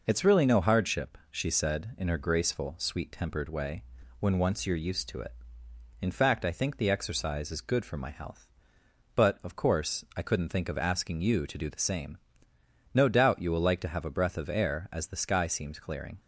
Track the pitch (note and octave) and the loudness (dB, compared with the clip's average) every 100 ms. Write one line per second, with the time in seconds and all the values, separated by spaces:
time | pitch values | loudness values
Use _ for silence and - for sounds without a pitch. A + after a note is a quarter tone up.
0 | - G#2+ F#3+ G3 C3+ A2+ F2+ A2+ F#2 - | 0 4 6 6 8 6 6 4 4 -4
1 | C2+ - _ - E2+ - D#2 D#2 G#2 - | -4 -12 _ -6 -2 0 0 -2 -4 -4
2 | F2+ E2 E2 E2 E2 - C#2 D#2+ - F2+ | 0 0 2 2 2 -2 -6 -4 -4 -4
3 | - - E2 D2+ D2 D#2 C#2+ D#2 - - | -6 -6 -4 -2 -4 -4 -4 -6 -12 -18
4 | - - G2+ F#2 F2+ G#2+ - E2+ E2+ F#2 | -20 -2 0 4 2 0 -2 -2 -2 -4
5 | - - - - - - - - - - | -6 -8 -10 -12 -18 -16 -16 -18 -18 -4
6 | F#2 - C3+ A#2 F2 - C3+ - G2+ G2 | -4 2 2 4 -2 -2 -4 0 0 0
7 | - E2+ D#2 D2 D2+ D#2+ - B2 - D2 | -2 -6 -4 -4 -6 -8 -2 -2 -2 -8
8 | C2+ D2 - - _ _ _ _ _ _ | -8 -10 -14 -14 _ _ _ _ _ _
9 | _ - G#2 - F2 - C#3 E2+ D#2 - | _ 4 4 4 -10 -2 2 2 0 -8
10 | - - - G2+ E2 F#2+ F2 D2 F2 F#2 | -8 -10 -2 0 0 -2 -2 -2 0 -2
11 | - E2 G2 G#2+ C#2+ D#2 D2+ - - F#2 | -4 0 2 2 0 -4 -6 -4 -4 -4
12 | C#2+ - _ _ _ _ _ _ _ B2+ | -6 -14 _ _ _ _ _ _ _ 2
13 | C3+ A#2+ C3 - E2+ E2 F2 F#2 E2 D#2+ | 4 6 6 4 2 4 4 2 -2 -4
14 | D#2 D#2+ F2+ - D2+ F2 F2+ D2 G2 E2 | -4 0 0 0 -4 0 0 -2 -6 -8
15 | - F#2 - F#2+ E2+ - D2 D#2 - D2 | -8 -8 -2 0 0 -4 -8 -10 -8 -8
16 | C2 F#2 | -8 -14